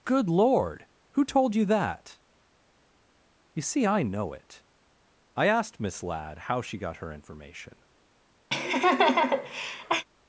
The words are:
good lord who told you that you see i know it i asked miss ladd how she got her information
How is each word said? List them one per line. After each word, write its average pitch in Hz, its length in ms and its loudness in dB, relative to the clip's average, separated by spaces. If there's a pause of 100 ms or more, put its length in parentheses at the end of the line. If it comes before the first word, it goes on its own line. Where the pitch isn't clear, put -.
good 254 260 2
lord 165 580 2 (240)
who - 120 2
told 262 320 2
you 220 100 4
that 180 540 -2 (1300)
you 160 80 -6
see 254 240 0
i 202 160 2
know 98 320 -2
it - 300 -20 (720)
i 139 100 2
asked 220 340 0
miss 98 220 -6
ladd 78 480 -8
how 123 100 0
she 113 200 -8
got 85 180 -8
her 82 160 -10
information 76 680 -18 (2500)